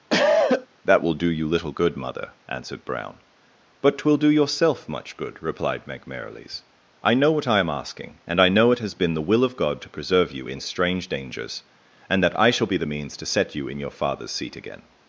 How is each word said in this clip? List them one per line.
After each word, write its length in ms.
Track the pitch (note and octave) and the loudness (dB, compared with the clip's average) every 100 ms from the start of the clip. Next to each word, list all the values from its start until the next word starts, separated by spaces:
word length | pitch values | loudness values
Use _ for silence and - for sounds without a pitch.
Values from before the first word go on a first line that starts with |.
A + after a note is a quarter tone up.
| _ - C#5+ D#5 - C4 - _ | _ 2 4 4 4 0 -2 _
"That 200 | - F#2+ | 2 4
will 100 | E2 | 4
do 140 | D2+ F2 | 0 0
you 200 | D#2+ D#2 | 0 0
little 260 | E2 D#2+ | 0 -2
good, 260 | C#2+ F2 C#2 | 0 -2 0
mother," 380 | B1+ A1+ G1+ _ - | -8 -8 -12 _ -12
answered 380 | B1+ - C2+ | -10 -10 -12
Brown. 320 | - A#1+ G1+ - _ _ _ _ _ _ | -8 -8 -8 -14 _ _ _ _ _ _
"But 160 | C#3 C#3 | 0 2
'twill 180 | D3+ | 2
do 140 | D3 D3 | 4 4
yourself 580 | D3+ C#3+ - E3 B2+ - | 4 2 2 0 0 -8
much 300 | C#2 - - | -10 -12 -10
good," 240 | C#2+ - | -10 -6
replied 420 | D#2+ D2 C#2+ C2 | -6 -2 -4 -4
Meg 220 | C#2 C2 - | -8 -14 -12
Merrilies. 560 | B1+ A1 A1 - - _ _ _ _ | -12 -12 -14 -16 -16 _ _ _ _
"I 120 | G#2 | 0
know 180 | B2 D3 | 4 4
what 160 | D#3 C3+ | 2 2
I 100 | G#2+ | 2
am 100 | E2+ | 2
asking, 500 | C#2+ A#1+ - A#1 - | -4 -8 -14 -18 -16
and 140 | - F2 | -2 4
I 80 | F#2 | 6
know 240 | G2+ A#2 | 6 6
it 80 | B2 | 4
has 160 | G#2+ | -2
been 180 | - F2 | 0 0
the 140 | D#2+ D#2 | 2 2
will 160 | A2+ | 4
of 140 | B2+ B2 | 2 0
God 240 | D#2 C#2 | -2 -2
to 80 | - | -10
preserve 420 | - D2 F2+ E2 | -12 2 4 4
you 180 | C2 B1 | -2 -10
in 140 | C2 | -10
strange 480 | - - F2+ F2+ E2+ | -8 -2 0 0 -4
dangers, 540 | C#2+ C2 A#1 A1+ - _ _ _ _ - | -6 -6 -10 -10 -12 _ _ _ _ -2
and 120 | F#2+ | 2
that 160 | F2 D#2 | 4 4
I 120 | A2+ | 2
shall 160 | B2 G#2 | 2 0
be 100 | F2+ | 0
the 100 | |
means 320 | D#2 D2 C#2 - | -2 -4 -8 -10
to 80 | - | -4
set 280 | G#2+ F#2+ | -2 -2
you 140 | D2+ C2 | -4 -6
in 100 | C#2+ | -6
your 140 | C#2 | -8
father's 400 | - C#2+ C#2 A#1 | -4 -4 -4 -8
seat 240 | - - - | -10 -10 -12
again. 260 | - G1+ _ _ | -14 -16 _ _